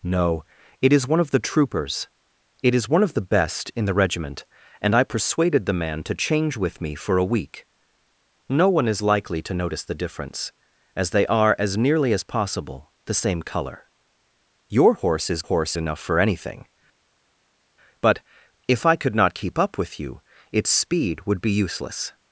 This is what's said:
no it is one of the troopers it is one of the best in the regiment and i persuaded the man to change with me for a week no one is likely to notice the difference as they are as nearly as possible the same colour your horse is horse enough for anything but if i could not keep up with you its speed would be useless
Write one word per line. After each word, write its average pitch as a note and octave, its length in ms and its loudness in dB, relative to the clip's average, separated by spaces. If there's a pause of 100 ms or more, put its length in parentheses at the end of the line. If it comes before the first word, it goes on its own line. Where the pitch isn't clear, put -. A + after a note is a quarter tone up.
no F2 400 0 (380)
it C3+ 120 6
is C3 140 4
one D#3 120 2
of D#3+ 120 0
the B2+ 80 2
troopers - 680 -2 (560)
it B2 120 4
is A2+ 120 0
one D#3 140 2
of F#3+ 120 0
the G2 140 -2
best - 480 0
in A2+ 100 -2
the G2 80 0
regiment E2+ 520 -2 (360)
and G#2 140 2
i B2+ 80 4
persuaded D3 640 0
the F#2 160 0
man D#2+ 220 -4
to - 120 -4
change D#3 420 0
with F#2 220 -2
me D#2 140 -4
for F#2 240 0
a F#2 80 4
week F#2+ 400 -4 (840)
no D#3+ 220 4
one D#3 180 2
is G#2 140 -2
likely G#2 420 0
to - 100 -6
notice F2 300 -2
the E2+ 120 -6
difference D#2 560 -8 (440)
as F#2 140 -2
they G2+ 160 2
are G#2+ 320 4
as G2 200 -2
nearly C3 360 2
as G2 100 0
possible F2+ 680 -6 (140)
the G#2+ 100 -2
same F2+ 260 0
colour - 440 -6 (840)
your D3+ 240 4
horse E2+ 360 -2
is E2 140 -4
horse E2 380 -2
enough D#2+ 220 -4
for E2+ 200 0
anything F2+ 480 -2 (1300)
but A2 200 4 (460)
if B2 180 2
i E3 100 6
could A#2 200 -2
not G2 180 4
keep - 260 -4
up E3+ 180 0
with - 220 -6
you C2+ 220 -10 (320)
its G#2+ 180 2
speed A2+ 540 0
would G2+ 160 0
be A2+ 100 0
useless - 600 -4 (180)